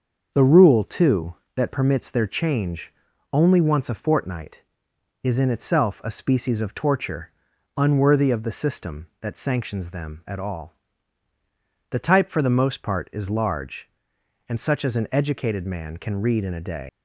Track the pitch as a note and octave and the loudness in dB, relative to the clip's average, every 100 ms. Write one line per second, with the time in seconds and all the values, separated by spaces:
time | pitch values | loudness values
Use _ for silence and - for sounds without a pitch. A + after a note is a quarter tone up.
0 | _ _ _ C#3+ C3 E3 F3+ A#2 G2+ - | _ _ _ 2 8 10 10 8 2 2
1 | E3 G2 E2 - _ - B2 - C3+ C3+ | 2 2 -2 -12 _ -4 -2 0 0 0
2 | - B2 G#2+ - E3 C3 F2+ E2+ - _ | -2 -2 -2 -2 -2 -2 -2 -6 -12 _
3 | _ _ _ C#3+ F3 F3+ D#3 D3 - A2+ | _ _ _ 2 4 4 4 0 -2 -4
4 | - D#3 - E2+ D#2 - _ _ _ _ | 0 0 0 -10 -12 -18 _ _ _ _
5 | _ _ B2+ A#2+ C3 A#2 - E3 A2 - | _ _ -2 0 0 -2 0 0 0 -4
6 | - - - B2+ - G#2+ G#2+ - D3+ C#3 | -8 -6 -2 0 0 -4 -4 -4 -2 -2
7 | - D#2+ D#2+ _ _ _ _ - C#3+ C#3+ | -4 -10 -14 _ _ _ _ -2 0 4
8 | C#3 C#3+ C#3 A2+ A2 - A#2 - F2+ D2+ | 4 4 2 0 -4 -4 -4 -4 -8 -10
9 | D#2+ _ G#2+ - C#3+ B2 - G2 E2+ F2 | -14 _ -8 -6 -2 -2 -4 -6 -6 -8
10 | D#2 D#2 - F#2+ G2 E2+ D#2 _ _ _ | -10 -12 -10 -8 -6 -8 -12 _ _ _
11 | _ _ _ _ _ _ _ _ _ B2 | _ _ _ _ _ _ _ _ _ -6
12 | - F#3+ F#3 E3 C3+ B2 C3+ - - F#2+ | 2 2 2 0 2 2 0 -2 -4 -4
13 | - G#2 F#2+ A2 G#2+ D#2 C2 - - _ | -4 -8 -4 -2 -2 -4 -8 -14 -20 _
14 | _ _ _ _ _ A#2 - D3 C3+ A2+ | _ _ _ _ _ -4 -2 -2 -2 -2
15 | A2 C#3+ D3 C#3 A#2 G2+ F#2 F2 D#2+ D#2+ | -2 -2 -2 -2 -4 -4 -6 -6 -8 -10
16 | - G2 A2+ A2+ F#2+ E2+ E2+ D#2 C2+ _ | -6 -4 -2 -2 -2 -6 -8 -10 -10 _